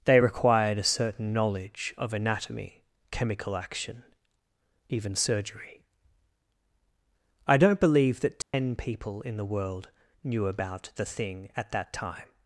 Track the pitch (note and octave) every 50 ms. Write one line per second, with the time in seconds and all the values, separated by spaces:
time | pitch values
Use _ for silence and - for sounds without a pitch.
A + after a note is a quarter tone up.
0 | _ - C3 B2 B2 A2+ - - - B2 A#2 A2 A2 G#2+ G#2 G#2 G2+ - - -
1 | A#2+ A2 G#2 - A2 G#2+ G#2+ A2+ A2 G#2+ G2+ F#2+ F#2 G2 - - - - - -
2 | - A2 A2 G#2 G#2+ A2 A2 - - - A#2 A2 G2 G2 _ _ _ _ _ _
3 | _ _ - - B2+ A2+ G2+ - - G2+ G2 F2+ F#2 - - - - - A2+ A#2+
4 | - _ _ _ _ _ _ _ _ _ _ _ _ _ _ _ _ _ C3+ A2+
5 | G#2 G2+ G2 - - - A#2 G#2 G2+ - - - - - - - _ _ _ _
6 | _ _ _ _ _ _ _ _ _ _ _ _ _ _ _ _ _ _ _ _
7 | _ _ _ _ _ _ _ _ _ - C#3 C3+ E3+ G3+ G3+ F#3+ F#3+ E3 D3+ C#3+
8 | C3+ C3 A#2+ - - C3 - _ - _ - C3+ C3 B2+ A#2+ - - B2+ A2 -
9 | - G#2+ G2+ G#2 - A#2+ A2 G#2+ G2+ G2 G#2 G2+ G2 F#2+ F#2+ F#2 F#2+ - _ _
10 | _ _ _ _ - C3+ A#2 A2+ G2+ F#2+ F#2+ G2 F#2+ F#2+ F#2 F#2 - - _ -
11 | G#2 - - - A2+ G2 F#2 F#2+ G2 - _ - - - - G#2 F2+ _ - -
12 | - F2+ E2+ - - _ _ _ _